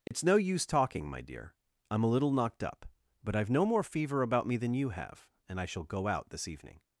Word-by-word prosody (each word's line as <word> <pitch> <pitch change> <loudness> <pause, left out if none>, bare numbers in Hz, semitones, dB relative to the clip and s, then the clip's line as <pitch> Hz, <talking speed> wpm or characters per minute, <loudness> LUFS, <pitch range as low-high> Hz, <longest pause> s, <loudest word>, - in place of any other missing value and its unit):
It's - - -4
no 180 +4 +7
use 185 -5 +3
talking, 130 - +1
my 65 -3 -9
dear; 65 - -14 0.4
I'm 110 +1 +1
a 115 - +4
little 135 +5 +3
knocked 120 -5 0
up, - - -8 0.4
but 105 - -3
I've 105 +2 0
no 145 +9 +5
more 220 -2 +3
fever 150 -5 -1
about 120 -1 +2
me 120 0 +1
than 120 +1 -1
you 135 +1 0
have, 105 - -11 0.2
and 95 0 -6
I - - -3
shall 95 0 -7
go 95 +5 -4
out 105 - -2
this - - -6
evening. - - -14
125 Hz, 240 wpm, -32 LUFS, 105-145 Hz, 0.4 s, no